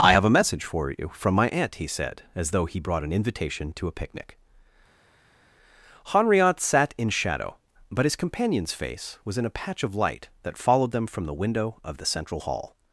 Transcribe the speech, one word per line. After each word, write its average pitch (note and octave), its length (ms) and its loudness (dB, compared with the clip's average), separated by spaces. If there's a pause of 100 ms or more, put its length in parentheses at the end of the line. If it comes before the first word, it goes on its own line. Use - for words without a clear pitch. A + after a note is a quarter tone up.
"I F#2 100 8
have F#2+ 120 6
a A2 60 4
message C#3 340 2
for D2 340 -4
you - 160 -8
from F#2+ 200 0
my A2 160 4
aunt," E3 260 -4
he E2 100 -8
said, - 360 -6 (120)
as E2+ 180 -4
though F2+ 120 2
he E2+ 160 -4
brought D#2+ 240 -2
an D2+ 80 -4
invitation F2 640 -4
to - 120 -6
a E2 60 -4
picnic. - 480 -12 (1700)
Henriot F#3+ 560 4
sat C#3+ 340 2
in A2+ 140 0
shadow, C2+ 480 -4 (320)
but A#2+ 160 0
his D3 100 0
companion's F3 560 -2
face - 540 -10
was G2+ 100 -4
in A#2+ 80 0
a A2+ 60 -2
patch - 340 -6
of G2+ 100 -4
light F#2+ 360 -2 (140)
that - 120 -6
followed B2 360 4
them A2+ 140 -2
from F#2+ 200 -6
the D2 80 -4
window A2 500 -2
of D#2 140 -10
the - 80 -10
central D#2+ 340 -4
hall. - 380 -6 (180)